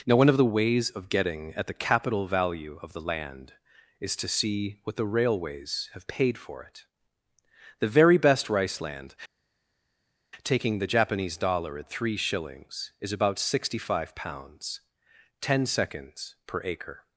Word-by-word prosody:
Now, 120 - +6
one 135 +4 +9
of 140 - +6
the 135 - +7
ways 115 +1 +2
of 95 -2 -12
getting 80 -4 -1
at - - -5
the - - -7
capital 115 -4 +1
value 85 -5 -2
of 85 - -14
the 85 - -9
land 75 -6 -6 0.5
is - - -2
to - - -4
see 100 -1 0
what 105 - -7
the 115 - -1
railways 100 -10 -1
have 95 0 -17
paid 125 -4 0
for - - -13
it. - - -20 0.9
The 110 - +1
very 160 +10 +9
best 140 -8 +5
rice 95 -4 0
land, 70 -4 -9 1.3
taking 115 -5 +1
the 100 - -1
Japanese 95 -6 +1
dollar 85 -5 -1
at 75 - -13
three 110 -3 -3
shillings, - - -4
is 100 - -6
about 100 -2 +1
sixty - - 0
five - - -3
pounds: 70 -1 -9 0.6
ten 135 -1 +2
seconds 75 - -4
per - - -5
acre. - - -8
100 Hz, 155 wpm, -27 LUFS, 85-115 Hz, 1.3 s, one